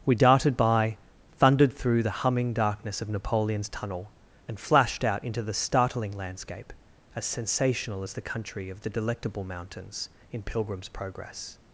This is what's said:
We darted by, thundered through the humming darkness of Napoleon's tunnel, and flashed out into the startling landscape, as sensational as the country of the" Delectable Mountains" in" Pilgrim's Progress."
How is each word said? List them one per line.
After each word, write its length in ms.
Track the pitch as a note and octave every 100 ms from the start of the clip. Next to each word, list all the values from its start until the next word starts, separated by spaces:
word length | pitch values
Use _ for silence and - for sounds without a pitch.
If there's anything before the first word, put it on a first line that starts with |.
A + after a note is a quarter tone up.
We 120 | -
darted 420 | A2+ B2+ C3+ D3+ B2
by, 400 | A2+ A2+ A2 G#2+ - - -
thundered 400 | - C3+ C3+ C#3
through 320 | - B2 A#2
the 80 | A2
humming 420 | - C3 B2 B2
darkness 480 | A2+ G#2+ G2+ A2 -
of 80 | G#2+
Napoleon's 600 | G#2 - A2+ G#2+ G#2+ G#2
tunnel, 440 | - G#2 F2+ G#2 - - - -
and 120 | A2
flashed 440 | - D3+ A#2+ -
out 200 | A#2+ G2+
into 180 | B2+ A2+
the 120 | G#2+
startling 580 | G#2 - C3 B2 B2+ G#2+
landscape, 640 | G2 F#2 F#2 - F#2 - - _ _ _
as 100 | -
sensational 760 | - - A2 - C3 A#2+ - G2
as 120 | F#2+
the 80 | -
country 480 | - A2+ G#2 G#2 F#2+
of 100 | F#2+
the" 100 | A2
Delectable 540 | A2 A2 A#2 A2+ G2+
Mountains" 680 | F#2+ F2+ F2 - F#2+ - - - -
in" 120 | A#2+
Pilgrim's 460 | - A#2 G#2+ F#2+ -
Progress." 720 | - F#2+ F2+ F2+ - - - -